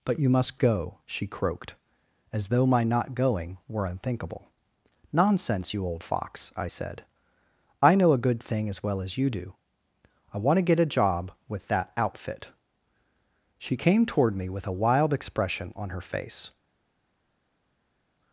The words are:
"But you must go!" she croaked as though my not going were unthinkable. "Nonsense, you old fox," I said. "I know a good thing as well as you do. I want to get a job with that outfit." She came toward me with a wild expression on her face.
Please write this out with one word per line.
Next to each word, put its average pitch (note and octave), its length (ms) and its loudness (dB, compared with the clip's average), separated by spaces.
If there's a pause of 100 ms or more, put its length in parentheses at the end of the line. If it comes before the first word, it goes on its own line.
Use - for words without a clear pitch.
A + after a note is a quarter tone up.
"But B2 160 -2
you C3+ 100 4
must B2+ 280 2
go!" G#2+ 480 0
she - 220 -8
croaked - 480 -4 (580)
as G2 140 -4
though B2 180 2
my B2+ 180 4
not A#2 300 0
going G2 540 -2
were G#2+ 180 -4
unthinkable. F#2 640 -6 (640)
"Nonsense, D#3+ 640 0
you G2+ 100 -2
old F2 200 -4
fox," - 540 -6
I F#2 120 -4
said. F2+ 400 -8 (760)
"I E3 140 8
know F3+ 160 6
a B2 140 2
good A#2+ 180 2
thing G#2+ 240 -4
as G2 160 -6
well G2+ 160 -2
as F#2+ 180 -6
you C3+ 120 0
do. F#2 260 -8 (760)
I G#2 40 -4
want C3+ 200 4
to F3 100 2
get E3+ 140 6
a D#3 100 2
job F#2 400 2 (160)
with G#2 220 -10
that G2 260 0
outfit." - 540 -4 (1080)
She - 200 -4
came G#3+ 280 4
toward A#2 300 2
me F#2 140 -4
with F#2+ 180 -6
a F#2 100 -4
wild C3+ 360 2
expression F#2+ 640 -4
on G2+ 140 -8
her F#2 100 -8
face. - 500 -8 (1800)